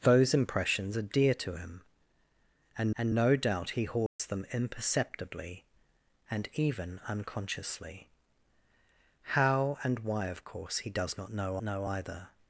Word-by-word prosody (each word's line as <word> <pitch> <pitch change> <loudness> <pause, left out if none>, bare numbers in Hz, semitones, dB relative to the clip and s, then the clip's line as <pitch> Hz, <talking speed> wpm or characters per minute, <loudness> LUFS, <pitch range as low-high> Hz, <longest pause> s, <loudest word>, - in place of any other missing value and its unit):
Those 130 +1 +8
impressions 105 -6 +2
are 115 - 0
dear 135 +6 +4
to 95 -6 -5
him 85 +2 -11 1.0
and 110 -1 +1
and 115 -1 +1
no 120 +4 +6
doubt 100 -9 0
he 120 - -1
hoards 110 0 -2
them 95 -1 -4
imperceptibly, 95 -6 -1 0.6
and 105 -2 -3
even 105 - -1
unconsciously. 105 -2 -5 1.1
How 135 0 +3
and 125 -3 0
why, 110 -2 -2
of 90 -1 -7
course, - - -4
he - - -7
does 90 -3 -2
not 95 +2 -10
know 95 -3 -3
know 100 -2 -3
either. 95 -1 -6
110 Hz, 135 wpm, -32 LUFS, 95-125 Hz, 1.1 s, Those